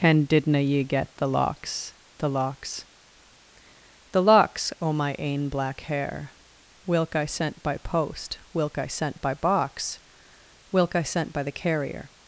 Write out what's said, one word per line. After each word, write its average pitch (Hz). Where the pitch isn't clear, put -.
"And 156
didna 151
ye 139
get 135
the 143
locks, -
the 151
locks, 135
The 185
locks -
o' 160
my 147
ain 143
black 135
hair, 143
Whilk 165
I 151
sent 151
by 147
post, -
whilk 151
I 131
sent -
by 135
box, -
Whilk 180
I 170
sent -
by 143
the 143
carrier?" -